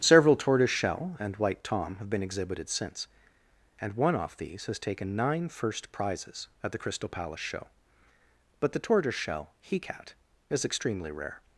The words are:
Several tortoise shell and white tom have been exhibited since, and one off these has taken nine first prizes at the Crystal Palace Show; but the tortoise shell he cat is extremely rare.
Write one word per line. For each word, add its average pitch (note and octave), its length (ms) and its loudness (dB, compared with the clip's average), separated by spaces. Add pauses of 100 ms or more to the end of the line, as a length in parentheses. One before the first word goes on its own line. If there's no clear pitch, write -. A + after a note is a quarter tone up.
Several D3+ 340 10
tortoise B2+ 360 4
shell D#3+ 480 -2
and G#2 180 -4
white G2+ 260 0
tom F#2 340 -4
have G2+ 120 -10
been G2+ 140 0
exhibited F#2 460 -6
since, - 380 -6 (720)
and G#2 140 -6
one D3 220 2
off F2 200 -6
these D#2+ 300 -10
has A2 140 -4
taken G2 360 -4
nine D3+ 320 -2
first - 440 -6
prizes - 560 -6 (160)
at G#2 80 -4
the - 80 -8
Crystal - 280 -6
Palace E2+ 320 -8
Show; - 280 -8 (920)
but C#3+ 120 2
the E3 80 -4
tortoise F3 340 2
shell D#2 480 -6
he - 180 -4
cat - 360 -10 (360)
is C#3+ 140 0
extremely F#2 480 -2
rare. D2 300 -8 (160)